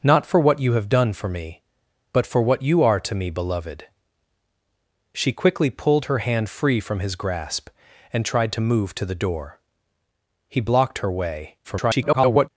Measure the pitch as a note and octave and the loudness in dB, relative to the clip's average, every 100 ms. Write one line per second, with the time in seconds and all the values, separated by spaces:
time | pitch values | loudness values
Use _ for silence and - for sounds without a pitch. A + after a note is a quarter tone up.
0 | C#3 D3+ - F3+ D3 C#3+ B2+ A#2 G#2 B2+ | 6 4 4 4 4 2 2 0 2 2
1 | A#2+ G2 G2+ F2+ D#2+ - _ _ _ _ | 2 -2 -6 -6 -8 -14 _ _ _ _
2 | _ - - B2+ A#2 C3 C3 E3+ B2+ G2+ | _ -2 0 0 2 0 2 4 4 2
3 | - G2+ F2+ E2 F2+ F2 D#2+ D2+ - _ | -2 -4 -4 -4 -4 -4 -6 -14 -18 _
4 | _ _ _ _ _ _ _ _ _ _ | _ _ _ _ _ _ _ _ _ _
5 | _ - C#3 - F#3 F3+ D3 - D3+ D3 | _ -4 -4 2 0 2 -2 0 0 0
6 | C#3+ C3 B2 A#2 G#2+ - C#3+ A#2+ - G2+ | 0 -4 0 -2 -2 -2 0 0 -2 -4
7 | G2 F2+ G2 E2+ D2 - - _ _ - | -4 -4 -4 -4 -6 -10 -12 _ _ -20
8 | _ A#2 A2 A#2+ A2+ A2+ A2+ A#2 G2 - | _ -4 -2 0 -2 -2 0 0 0 -4
9 | F#2 F#2 G2 E2 C#2+ - _ _ _ _ | -6 -4 -4 -4 -8 -18 _ _ _ _
10 | _ _ _ _ _ C3+ A2 B2 C3 - | _ _ _ _ _ -4 2 2 2 -2
11 | G2 F#2 F2 D#2 D#2 _ - G2 A#2 A2+ | -4 -2 -4 -6 -12 _ -10 -2 0 0
12 | B2 C3 B2+ A#2+ C#3 | 2 2 4 4 2